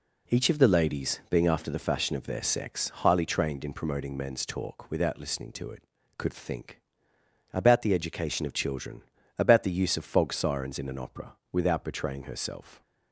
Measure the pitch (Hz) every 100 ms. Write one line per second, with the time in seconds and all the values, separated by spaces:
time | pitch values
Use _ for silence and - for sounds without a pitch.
0 | _ _ _ 123 - 151 123 87 80 73
1 | 67 - _ 87 85 82 - 71 - 67
2 | - 69 - 57 - - - - - -
3 | 95 90 82 - 78 71 73 - 80 71
4 | 67 67 67 65 - - 52 - - 78
5 | 85 - 71 - 57 - 57 55 _ _
6 | _ - - - - 62 - - _ _
7 | _ _ _ _ _ 92 92 - 107 92
8 | 80 - 80 - 73 - 73 67 57 57
9 | _ _ _ - 95 113 98 90 90 -
10 | - 92 80 - 80 71 67 69 69 65
11 | 64 - - - _ 90 85 82 78 -
12 | 76 69 65 58 - 50 - - _ _
13 | _